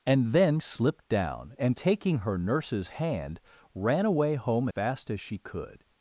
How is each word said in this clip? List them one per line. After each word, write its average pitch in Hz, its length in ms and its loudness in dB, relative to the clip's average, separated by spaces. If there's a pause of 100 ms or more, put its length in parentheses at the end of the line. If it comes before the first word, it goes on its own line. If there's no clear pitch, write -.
And 131 280 4
then 156 260 6
slipped - 500 -2
down, 82 500 -2
and 123 180 2
taking 185 440 0
her 95 200 -2
nurse's 107 500 -2
hand, 87 520 -6 (340)
ran 123 300 0
away 151 320 2
home 120 320 0
fast 107 420 -4
as 104 100 -4
she - 180 -8
could. - 460 -10 (180)